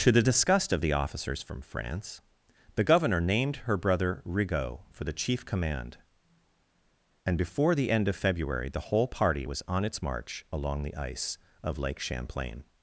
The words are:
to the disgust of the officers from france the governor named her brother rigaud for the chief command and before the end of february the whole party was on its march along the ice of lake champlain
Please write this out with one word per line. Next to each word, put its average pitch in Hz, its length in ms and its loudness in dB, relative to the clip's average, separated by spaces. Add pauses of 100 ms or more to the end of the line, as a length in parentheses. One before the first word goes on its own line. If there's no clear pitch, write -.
to 123 100 6
the 117 120 6
disgust 156 500 4
of 80 80 0
the 78 120 2
officers 71 500 -4
from - 180 -12
france 67 600 -8 (520)
the 110 100 0
governor 127 380 4
named 113 360 2 (100)
her 107 100 2
brother 90 480 0
rigaud 85 540 -2 (100)
for - 140 -12
the 78 100 -4
chief - 320 -2
command 76 540 -4 (1200)
and 90 140 2
before 151 380 2
the 139 160 0
end 107 160 4
of 98 80 0
february 71 520 0
the 69 120 -4 (100)
whole 113 180 4
party 76 380 2
was 71 240 -6
on 92 160 0
its 107 180 -4
march 64 520 -6
along 71 300 -2
the 71 120 -6
ice - 420 -6 (240)
of 78 160 -2
lake 69 220 -2
champlain 62 640 -6 (200)